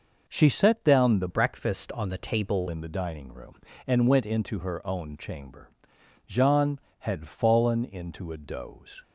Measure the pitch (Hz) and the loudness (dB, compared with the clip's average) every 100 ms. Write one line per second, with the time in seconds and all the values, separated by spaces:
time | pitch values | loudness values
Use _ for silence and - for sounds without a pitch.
0 | _ _ _ - 151 - 202 226 - 139 | _ _ _ 4 4 6 2 4 4 6
1 | 127 104 92 113 123 - 113 98 - 120 | 6 4 2 0 0 0 -4 -2 -4 -4
2 | 101 92 - 113 101 98 90 80 82 92 | -4 -4 -2 -2 0 -2 -2 -4 -6 -4
3 | 90 78 65 62 58 - - - - 123 | -4 -6 -12 -14 -18 -20 -20 -14 -2 2
4 | 120 135 107 110 104 98 90 85 92 95 | 4 2 2 -2 -2 -4 -4 -4 -4 -4
5 | 78 73 - 78 69 67 - _ _ _ | -6 -10 -10 -10 -12 -18 -20 _ _ _
6 | _ _ _ 95 135 147 147 143 _ _ | _ _ _ 2 4 4 2 -2 _ _
7 | - 90 80 - 113 117 120 117 120 95 | -6 -6 -8 0 4 4 4 0 -4 -8
8 | 87 - 85 78 73 69 58 - - - | -10 -8 -8 -8 -8 -10 -10 -16 -20 -20
9 | _ | _